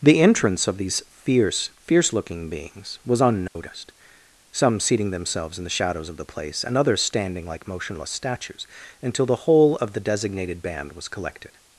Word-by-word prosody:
The 150 +2 +9
entrance 120 - +5
of 95 - -2
these 95 -2 -1
fierce 125 -2 +1 0.2
fierce 170 0 +5
looking 85 -1 -5
beings - - -11
was 120 0 +2
unnoticed: 95 -9 -1 0.6
some 120 -6 +3
seating 105 -2 +2
themselves 90 -1 -5
in - - -8
the 85 - -2
shadows 85 -2 -2
of 85 - -12
the - - -10
place, 75 +1 -6
and 125 +2 -1
others 145 - +4
standing 95 -6 -2
like 80 +1 -11
motionless 90 -2 -8
statues, - - -6 0.4
until 130 +1 0
the 125 -2 0
whole 155 -1 +7
of 120 -7 -4
the 110 - -5
designated 100 -4 -3
band 70 0 -8
was - - -10
collected. - - -10
100 Hz, 175 wpm, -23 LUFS, 90-125 Hz, 0.6 s, The